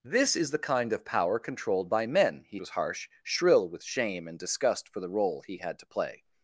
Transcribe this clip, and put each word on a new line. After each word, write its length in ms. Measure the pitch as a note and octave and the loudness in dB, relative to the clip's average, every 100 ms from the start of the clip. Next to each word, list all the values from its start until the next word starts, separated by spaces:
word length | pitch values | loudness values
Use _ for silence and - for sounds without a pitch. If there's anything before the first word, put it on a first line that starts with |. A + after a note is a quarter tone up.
"This 320 | A#2+ A3 C4+ | 2 2 2
is 140 | E3 D3 | 2 0
the 80 | D3 | -2
kind 360 | - B2+ A#2+ | 0 0 2
of 120 | G#2 | -2
power 320 | - A2 F2 A#2 | 0 2 2 2
controlled 500 | - B2+ - F#2+ F2+ | -2 -6 0 0 2
by 200 | A2 A2+ | 0 2
men," 380 | E3+ C#3+ C#2+ - | 2 2 0 -12
he 120 | G2+ | -12
was 180 | F#2 - | -6 -2
harsh, 320 | D#2 - - _ | -2 -4 -12 _
shrill 440 | - - F3+ C#3 F2+ | -6 2 6 6 4
with 160 | E2+ | -6
shame 460 | - C3+ A2 F2+ E2 | -6 -2 -2 -4 -8
and 100 | E2 | -10
disgust 520 | F2 - B2+ G2 - | -8 0 0 0 -6
for 100 | G#2 | -8
the 100 | F2+ | -4
role 320 | G2+ G2 C#2+ | 0 0 -2
he 180 | - F#2 | -8 -8
had 200 | F2 D2+ | -8 -8
to 80 | - | -6
play. 380 | G2+ D2 - _ _ | -4 -4 -6 _ _